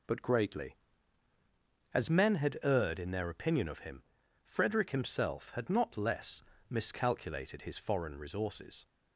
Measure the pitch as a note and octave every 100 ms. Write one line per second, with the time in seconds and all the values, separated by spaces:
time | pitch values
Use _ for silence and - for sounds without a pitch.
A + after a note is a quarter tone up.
0 | - A#2 - B2 G#2 D2+ C2+ - _ _
1 | _ _ _ _ _ _ _ _ _ C3+
2 | A2+ E3+ G#3+ G3 C#3+ - C#3+ C3 F#2 F2
3 | F2 F#2 F2 E2 D#3+ D#3 E2 C#2+ D#2+ C2
4 | _ _ _ _ - - G#3 A3 - C3+
5 | A#2+ - G2+ C#2+ - - A#2 G#3 A#3+ -
6 | G#2+ - - - - - _ A#2 - -
7 | B2 A#2+ - C#2 C2+ D2+ - - - G2
8 | E2 C#2+ D2 G2 G#2+ - - - - _
9 | _